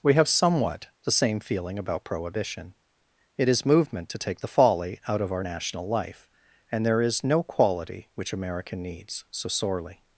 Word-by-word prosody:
We 140 -2 +6
have 160 -1 +7
somewhat 175 -1 +3 0.2
the - - -1
same 105 0 +4
feeling 95 -1 -5
about 100 - -4
prohibition. 85 +1 -6 0.6
It 130 - +2
is 125 -1 +4
movement 145 - +3
to - - -6
take - - -5
the - - -6
folly 90 +5 +4
out 105 -2 0
of 100 -2 -2
our 95 0 -2
national 90 0 -5
life 110 -4 -4 0.4
and 115 -1 -1
there 115 0 +3
is 120 +1 +1
no 155 +5 +3
quality 90 - 0
which - - -6
America 90 -1 -6
needs 90 -2 -9
so - - -5
sorely. 90 -3 -3
100 Hz, 175 wpm, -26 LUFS, 90-125 Hz, 0.6 s, have